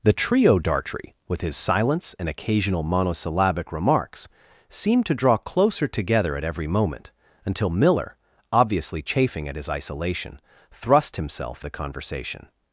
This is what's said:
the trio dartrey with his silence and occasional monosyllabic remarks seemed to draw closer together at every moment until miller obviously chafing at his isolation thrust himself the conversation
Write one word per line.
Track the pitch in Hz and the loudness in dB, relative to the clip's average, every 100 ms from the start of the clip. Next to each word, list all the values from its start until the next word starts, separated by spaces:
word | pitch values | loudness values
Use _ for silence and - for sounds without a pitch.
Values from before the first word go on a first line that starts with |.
the | 107 | 4
trio | 101 - 254 214 95 | 2 2 4 6 6
dartrey | 80 69 - - - _ - | 4 -2 -2 -10 -12 _ -6
with | 90 | -4
his | 82 | -2
silence | - - 92 120 160 - - | 0 2 2 2 0 -4 -6
and | 82 | -6
occasional | - - 107 98 90 | -6 -2 0 2 -2
monosyllabic | 78 90 92 82 85 82 95 85 82 | 0 0 0 -2 -4 2 2 0 -6
remarks | 78 98 147 71 - - _ _ _ _ | -2 0 0 -2 -12 -14 _ _ _ _
seemed | - 202 247 | -4 2 2
to | 226 | 2
draw | 135 131 110 | 2 4 2
closer | - - 208 - 147 | 0 2 2 2 -2
together | - 92 113 87 | -2 0 2 2
at | 71 | -2
every | 78 85 | -4 -4
moment | 78 101 98 69 - _ _ _ | -2 0 0 -4 -14 _ _ _
until | 101 92 98 | -6 -2 0
miller | 85 160 139 - - _ _ _ | 2 4 2 -2 -14 _ _ _
obviously | 113 113 95 - 80 | 2 2 0 -2 -6
chafing | - 139 131 80 73 | -4 0 0 0 -8
at | 73 | -8
his | 71 | -6
isolation | 73 - 71 87 87 - - _ _ _ | -6 -6 -4 -2 -4 -8 -16 _ _ _
thrust | - 110 143 - - | -12 4 4 4 -4
himself | 76 - 62 60 | -4 -4 -6 -8
the | 73 | -10
conversation | - 73 69 - 69 62 - - _ _ | -8 -8 -8 -8 -8 -8 -12 -16 _ _